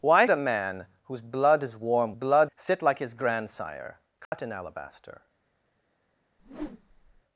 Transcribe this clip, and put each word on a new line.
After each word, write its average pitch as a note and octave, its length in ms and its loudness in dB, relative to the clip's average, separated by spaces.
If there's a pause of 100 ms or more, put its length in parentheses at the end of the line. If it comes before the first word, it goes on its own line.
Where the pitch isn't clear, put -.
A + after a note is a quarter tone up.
Why E3+ 280 6
a F3 60 6
man G2+ 500 -2 (180)
whose C3 160 -10
blood C3+ 420 2
is A#2 140 -8
warm A2+ 380 0
blood C3+ 480 2
Sit - 260 -2
like C#3 180 0
his A#2+ 140 -8
grandsire A2 880 -6 (200)
cut - 220 -10
in A#2 100 -8
alabaster? E2+ 720 -14 (2000)